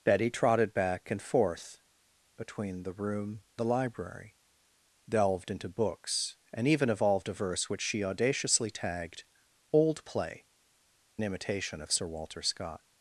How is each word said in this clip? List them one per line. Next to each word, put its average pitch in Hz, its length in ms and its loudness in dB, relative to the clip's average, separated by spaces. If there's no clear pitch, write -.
Betty 113 280 4
trotted 113 420 4
back 92 380 0
and 104 100 -2
forth - 580 0
between 92 480 -8
the 92 100 -8
room 104 500 -6
the 117 60 -2
library, 113 720 -4
delved 98 420 2
into 95 180 -6
books, - 680 -4
and 120 140 0
even 147 200 4
evolved 101 400 4
a 104 40 -4
verse 90 360 -2
which 101 140 -4
she 104 220 -2
audaciously 110 680 0
tagged 87 540 -6
"old 156 320 4
play," - 420 -6
imitation 95 600 -4
of 76 100 -8
Sir - 160 0
Walter 80 340 -10
Scott. 82 400 -6